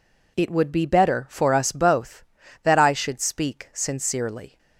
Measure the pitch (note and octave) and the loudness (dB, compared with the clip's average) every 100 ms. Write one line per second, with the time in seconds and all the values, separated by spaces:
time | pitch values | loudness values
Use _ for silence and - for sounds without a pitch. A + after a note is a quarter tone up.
0 | _ _ _ - E3+ E3 D3+ D#3+ D#3+ F3+ | _ _ _ -4 -2 -2 -2 -2 2 4
1 | F#3 A#2+ C3 - D3 C3+ C3 C#3 F3 C#3+ | 4 0 -6 -2 2 2 0 0 2 2
2 | B2 - _ _ - - D#3+ D#3 D3 C#3+ | -2 -20 _ _ -20 -4 2 4 4 2
3 | - B2+ - - D3 - - - - C3+ | -6 -6 -8 -4 -6 -6 -16 -8 -8 -6
4 | - C3 A#2 A2 F2+ _ _ | -6 -4 -4 -6 -16 _ _